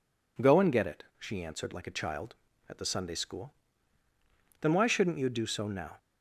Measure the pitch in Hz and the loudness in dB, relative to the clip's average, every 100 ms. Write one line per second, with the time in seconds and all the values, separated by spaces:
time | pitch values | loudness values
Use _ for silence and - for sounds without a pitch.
0 | _ _ _ - 127 160 196 123 90 - | _ _ _ 2 6 8 6 4 0 -6
1 | - _ - 101 82 - - 90 - - | -18 _ -8 -6 -6 -8 -8 -8 -10 -6
2 | 92 76 110 - _ _ - - 95 101 | -6 -6 -8 -14 _ _ -20 -8 -6 -4
3 | 90 82 - 95 127 _ _ _ _ _ | -6 -8 -8 -10 -12 _ _ _ _ _
4 | _ _ _ _ _ _ 156 170 233 - | _ _ _ _ _ _ 2 4 2 4
5 | 180 151 131 113 110 - 104 98 78 - | 2 2 -2 -2 -4 -4 -4 -6 -8 -14
6 | _ _ | _ _